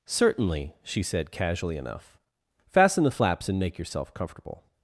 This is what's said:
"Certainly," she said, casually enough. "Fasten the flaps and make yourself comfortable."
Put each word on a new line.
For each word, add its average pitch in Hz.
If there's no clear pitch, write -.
"Certainly," 85
she -
said, 85
casually 87
enough. -
"Fasten 190
the 139
flaps 98
and 95
make 92
yourself -
comfortable." -